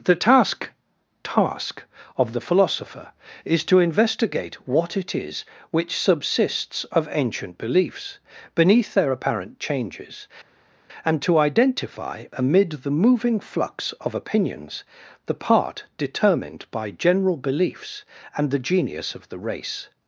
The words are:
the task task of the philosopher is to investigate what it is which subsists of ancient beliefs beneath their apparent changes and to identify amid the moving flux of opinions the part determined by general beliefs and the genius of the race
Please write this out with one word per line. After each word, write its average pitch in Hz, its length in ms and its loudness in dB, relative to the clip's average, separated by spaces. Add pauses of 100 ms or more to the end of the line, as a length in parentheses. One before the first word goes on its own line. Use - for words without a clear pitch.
the 180 120 4
task 233 560 2 (500)
task - 640 -2 (340)
of 113 160 0
the 120 80 -2
philosopher - 680 0 (340)
is 160 200 0
to 185 120 4
investigate 175 760 0 (120)
what 165 300 0
it 180 160 -6
is 78 320 -6 (240)
which - 260 -2
subsists - 880 -2
of 160 260 0
ancient 107 480 -4
beliefs - 580 -2 (380)
beneath 202 400 4
their 156 160 4
apparent 110 480 -2
changes - 680 -6 (760)
and 165 160 0
to 170 160 2
identify 151 960 0
amid 160 380 4
the 143 260 -2
moving 233 420 2
flux - 600 -6
of 110 140 -4
opinions 110 680 -2 (420)
the - 80 -2
part - 500 0 (140)
determined 131 720 0
by 110 180 -4
general 180 480 0
beliefs 139 680 -4 (320)
and 147 140 0
the 131 160 -2
genius 107 480 -2
of - 160 -16
the 92 100 -10
race 95 500 -8 (180)